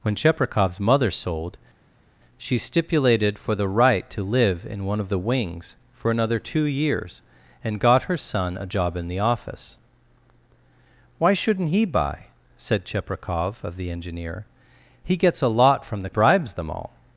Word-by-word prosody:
When 105 -1 -1
Cheprakov's 120 - +2
mother 120 +2 +3
sold, 85 0 -4 0.8
she 125 - -2
stipulated 120 -9 +2
for 110 - -2
the 100 -1 -1
right 115 0 +4
to 100 - -5
live 100 -5 +1
in 100 -2 -8
one 105 +2 -2
of 100 - -5
the 100 - -1
wings 90 -5 -3 0.2
for 115 - -1
another 115 0 +1
two 120 +8 -2
years 145 - -2 0.4
and 105 -2 -4
got 125 +2 +5
her 180 - -1
son 90 - -3
a 95 - -8
job 90 -3 -2
in 85 -1 -5
the 90 +3 -5
office. 115 +2 -2 1.4
"Why 175 +4 +5
shouldn't 190 -4 0
he 205 +6 +3
buy?" 75 - -2 0.3
said - - -1
Cheprakov 90 +4 -5
of 85 - -7
the 90 -2 -6
engineer. 85 +3 -9 0.6
"He 185 - +1
gets 180 -1 +3
a 130 - +3
lot 125 +4 +5
from 105 -5 -6
the 95 0 -7
bribes 120 - +4
them 85 -3 -7
all." 70 - -10
110 Hz, 165 wpm, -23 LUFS, 90-130 Hz, 1.4 s, got